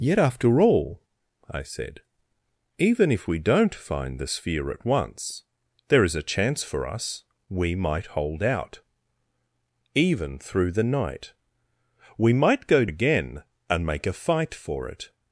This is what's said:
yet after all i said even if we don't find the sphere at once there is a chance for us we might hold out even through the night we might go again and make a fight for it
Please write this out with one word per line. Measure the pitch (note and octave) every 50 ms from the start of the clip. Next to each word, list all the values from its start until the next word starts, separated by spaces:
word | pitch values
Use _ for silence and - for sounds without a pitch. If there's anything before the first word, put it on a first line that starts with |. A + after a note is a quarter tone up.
| -
yet | C3+ F#3+
after | A3 E3+ C3 - - - A#2+ A#2 C#3+
all | G3+ A#3 D#3 F#2 C#2 B1 - - _ _ _ _ _ _ _ _ _
i | - - C#2+
said | C2 - - - B1+ - - - _ _ _ _ _ _ _ _ _ _ _ _ _ _ _ -
even | D#3+ A#3 A#3+ - G3+ D#3+
if | A#2+ F#2+ -
we | - E2+
don't | D#2+ D#2 G2+ B2+ G3 A3+ G3+ -
find | - - - D#2 C#2+ C2+ C2+ C2
the | B1+ C#2
sphere | C2+ - - - E2+ D#2+ D2+ C#2 C#2
at | - - -
once | A#2 C#3 C3+ D2+ A1 - - - - - - _ _ _ _ _ _ _ _ _ _
there | C#3+ C3+ G2+
is | E2+ E2
a | D#2+ -
chance | - - - G2 B2 D3 - -
for | - - C#2+ B1+
us | C2 - A2 - - - - _ _ _ _ _ _
we | G2 F2+ F2+ E2+ F2
might | F#2 F#2 D#2 D2+ D#2+ - - -
hold | D#2 D2+ D2+ D#2 D#2
out | G2+ A#2+ C3+ F#2 B1 - - - _ _ _ _ _ _ _ _ _ _ _ _ _ _ _ _ _ _ _ _ _ _ _
even | C3+ E3+ F#3 E3 G#2 D#2+ C#2+ C#2 C2+
through | - - - F#2+ F2+ F2+
the | F2 A2 A2
night | A#2+ C3+ C#3 A2 C#2+ - - - - _ _ _ _ _ _ _ _ _ _ _ _ _ _ _ - -
we | - A2 A#2
might | A#2+ C3+ C#3+ F#3 C4+ C4+ -
go | - D#3 C#3 A#2+
again | F#2 D2+ D#2+ A2+ D3 D#3 G2 C#2+ B1 B1 D2 - _ _ _ _ _
and | F2 E2+ E2+
make | D#2+ D2+ C#2+ -
a | G2 F#2
fight | - - - E3+ D#3+ D#3+ - -
for | - - - D2 C2+ B1+
it | B1 - - - - _ _ _ _